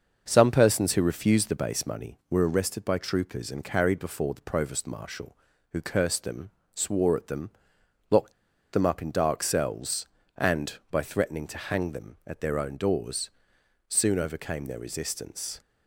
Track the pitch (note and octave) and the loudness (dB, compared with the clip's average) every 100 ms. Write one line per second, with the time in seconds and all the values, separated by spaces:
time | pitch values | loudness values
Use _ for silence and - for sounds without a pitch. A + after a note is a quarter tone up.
0 | _ _ - A#2 A#2+ C3 A2 - F#2+ - | _ _ 4 6 8 8 6 6 2 2
1 | E2+ - G#2+ G#2+ - D2+ A#1+ A1+ - G#1+ | 2 2 4 4 2 -2 -2 -4 -6 -8
2 | A1+ - _ F2+ E2+ F2+ F#2+ - G2 F#2 | -10 -14 _ 2 4 2 0 -6 -2 -2
3 | - F#2 F#2 - A#1 C#2 - F#2+ F2+ F#2+ | 0 -2 -2 -6 -8 -10 -4 2 2 2
4 | E2+ - C#2+ - - E2 C#2+ C2 - A1+ | -4 -4 -4 -4 -4 -2 -2 -6 -8 -10
5 | A1 - - _ _ _ _ E2+ - G#2 | -10 -12 -14 _ _ _ _ -8 -2 0
6 | F2 - - A#1+ F#2 _ _ - - G2 | 2 -2 -6 -10 -14 _ _ -8 -2 2
7 | F2+ D#2+ - C#2+ F2+ _ _ _ _ _ | 4 2 -2 -8 -8 _ _ _ _ _
8 | _ G#2 - _ _ _ _ G2 F#2 E2 | _ 4 4 _ _ _ _ 0 2 0
9 | E2 F2+ D#2 - - F2 C2 G#1+ C2 - | -4 0 0 0 0 0 -2 -6 -6 -8
10 | - _ _ - F#2 D#2 D2 - _ D#2 | -8 _ _ -2 0 2 -2 -10 _ -4
11 | D2 G2+ - D#2 D2+ - - G2 F2+ C#2 | -2 -2 -2 -4 -8 -12 -4 -2 -2 -6
12 | G#1 - - - D#2 D2 C#2+ C#2 G2 E2 | -12 -18 -14 -6 -2 -2 -4 -2 0 0
13 | A#1 - - _ _ _ _ _ _ - | -2 -8 -8 _ _ _ _ _ _ 2
14 | G#2+ F#2+ E2 D#2+ - D#2 C2+ A#1+ B1 - | 2 2 0 -6 -6 -6 -6 -10 -8 -8
15 | D2 - - - - - _ _ | -6 -8 -10 -10 -10 -12 _ _